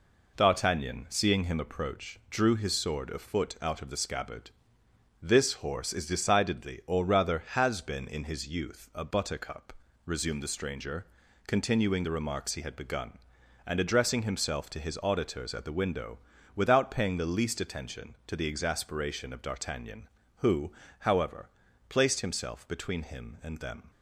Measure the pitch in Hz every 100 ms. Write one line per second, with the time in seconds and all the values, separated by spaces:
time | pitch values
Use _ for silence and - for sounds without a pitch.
0 | _ _ _ - 101 90 95 82 65 62
1 | 62 - 107 98 87 80 71 - 73 -
2 | - - - - 110 110 101 - 90 71
3 | 64 - - 104 90 - 80 78 69 69
4 | - 65 - 60 - _ _ _ _ _
5 | _ _ 85 123 139 - 73 65 - -
6 | 78 90 - 101 92 71 71 64 - 92
7 | 90 98 87 80 - 127 131 101 78 69
8 | 65 76 76 76 69 85 73 - - 80
9 | 78 104 - 80 - - - - - _
10 | - 80 82 73 71 - 73 69 67 80
11 | - _ _ _ - 101 - 113 101 92
12 | 85 80 76 71 - - 73 69 69 73
13 | 60 - - - - - - 90 90 120
14 | 120 123 107 92 - 76 - - 80 76
15 | 98 95 73 65 60 55 - 78 95 69
16 | 57 57 - - - - 101 131 127 -
17 | 101 87 82 92 117 - 90 76 62 -
18 | - - - 80 78 76 82 78 - 78
19 | 73 - 65 64 69 65 - 67 57 76
20 | 107 _ _ _ 123 80 78 - - -
21 | 113 95 76 - - _ _ _ _ 131
22 | 135 - 92 - 64 58 - 82 - 87
23 | 76 65 58 - 80 78 65 58 - _